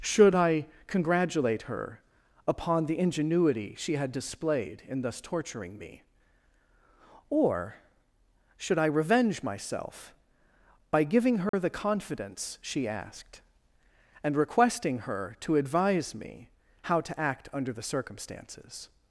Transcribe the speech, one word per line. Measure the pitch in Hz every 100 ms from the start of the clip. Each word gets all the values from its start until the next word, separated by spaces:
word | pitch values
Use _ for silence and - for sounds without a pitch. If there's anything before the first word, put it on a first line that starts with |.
Should | - - 202
I | 180 170 156 147 - -
congratulate | 196 160 175 180 160 123 110
her | - 113 - 113 _ _ _ _ -
upon | - 175 165 156
the | 160
ingenuity | 180 160 151 170 165 110 101 -
she | -
had | 147 139
displayed | 127 - - 160 147 113 - -
in | 135
thus | 120 -
torturing | - 175 147 120 90 104
me? | - - _ _ _ _ _ _ _ _ _ _ - - _
or | 302 220 87 92 - _ _ _ _ _ _ _ _
should | - 165
I | 156
revenge | 151 156 240 233 175
myself | 120 98 - - - - - _ _ _ _ _ _ _ _
by | 156
giving | 151 226 247 226
her | 190 202
the | 175
confidence | - 208 208 - 147 101 92 - -
she | - 147 117
asked, | 107 98 - - - _ _ _ _ _ _ _ -
and | 147
requesting | 143 147 - 240 - 165 123
her | 131 98 95 -
to | -
advise | 156 139 165 196 185 -
me | 110 98 104 113 _ _ _
how | - 170
to | 147 165
act | 151 127 -
under | 143 131
the | 113
circumstances? | - 139 - 104 - - - - - - - _ _